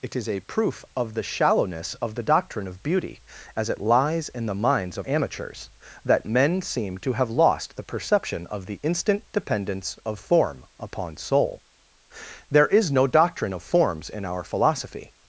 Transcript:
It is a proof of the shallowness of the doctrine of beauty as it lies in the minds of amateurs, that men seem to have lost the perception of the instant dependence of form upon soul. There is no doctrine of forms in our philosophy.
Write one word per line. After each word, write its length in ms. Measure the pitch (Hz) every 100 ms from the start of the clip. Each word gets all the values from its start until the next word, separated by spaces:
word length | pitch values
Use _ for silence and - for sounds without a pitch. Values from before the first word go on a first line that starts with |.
It 120 | 120
is 120 | 131 110
a 120 | 101
proof 440 | - - 220 - -
of 180 | - 113
the 80 | 110
shallowness 720 | 104 - 156 208 101 82 85 -
of 140 | 117
the 80 | 110
doctrine 440 | 117 156 185 110 98
of 140 | 92
beauty 400 | 147 180 82 57 - - -
as 140 | - 107
it 80 | 101
lies 520 | 107 120 147 165 151
in 180 | 123 113
the 100 | 98
minds 400 | 117 127 92 92
of 100 | 95
amateurs, 640 | 151 113 - - - - _ - -
that 220 | 120 110 -
men 340 | 120 143 185
seem 380 | - - 101 92
to 140 | 135
have 180 | 117 120
lost 460 | 120 156 76 - -
the 80 |
perception 640 | - 110 - 202 - 90 85
of 180 | 104 92
the 140 | 104
instant 440 | 156 175 - 202 _
dependence 640 | 208 - 107 98 95 - -
of 140 | 113 107
form 480 | - 175 98 67 64 -
upon 380 | 107 - 87 80
soul. 440 | - 139 107 - _ _ _ _ _ - - - _
There 160 | 147 147
is 240 | 202 185
no 160 | 135 135
doctrine 480 | 156 175 - 101
of 80 | 90
forms 480 | - 175 131 80 -
in 160 | 104 95
our 180 | 90
philosophy. 720 | 87 101 127 147 - - - _